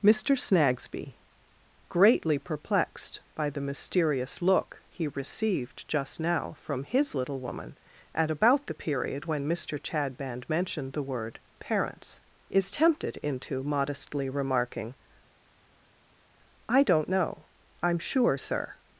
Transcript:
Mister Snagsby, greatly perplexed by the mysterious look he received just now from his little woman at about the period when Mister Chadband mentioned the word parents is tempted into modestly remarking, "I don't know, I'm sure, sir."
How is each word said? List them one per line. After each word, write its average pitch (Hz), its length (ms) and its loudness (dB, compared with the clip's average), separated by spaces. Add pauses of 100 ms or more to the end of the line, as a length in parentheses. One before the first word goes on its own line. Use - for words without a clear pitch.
Mister 220 320 4
Snagsby, 143 760 0 (760)
greatly 175 520 4
perplexed - 800 -4 (140)
by 147 160 -2
the 139 100 -6
mysterious 139 800 0
look 180 480 2
he 156 200 -4
received 143 800 -4
just 139 320 -2
now 165 400 -2
from 139 240 -4
his 285 300 0
little 135 260 -2
woman 127 360 -8 (380)
at 160 160 2
about 220 360 2
the 160 80 -6
period 139 500 -4
when 147 200 -2
Mister 156 320 -2
Chadband 135 720 -4
mentioned 156 440 -2
the 147 100 -2
word 120 380 -4 (180)
parents - 640 -4 (280)
is 190 220 2
tempted 302 460 2
into 131 440 -4
modestly 139 680 -2
remarking, 127 680 0 (1700)
"I 269 160 6
don't 160 260 4
know, - 380 -2 (380)
I'm 170 160 2
sure, 165 400 2
sir." - 400 -4 (220)